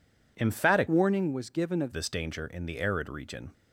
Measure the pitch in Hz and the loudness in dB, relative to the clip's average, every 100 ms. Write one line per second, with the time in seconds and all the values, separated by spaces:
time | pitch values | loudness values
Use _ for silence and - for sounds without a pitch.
0 | _ _ _ - 113 - 165 196 - 165 | _ _ _ 0 0 2 4 4 4 4
1 | 196 196 180 131 120 - 170 175 135 80 | 4 2 0 -2 -4 -4 0 0 -2 -4
2 | - 87 80 80 78 87 85 80 101 90 | -4 -4 -4 -6 -8 -6 -6 -2 0 0
3 | 69 71 69 65 67 - _ | -4 -8 -10 -10 -12 -16 _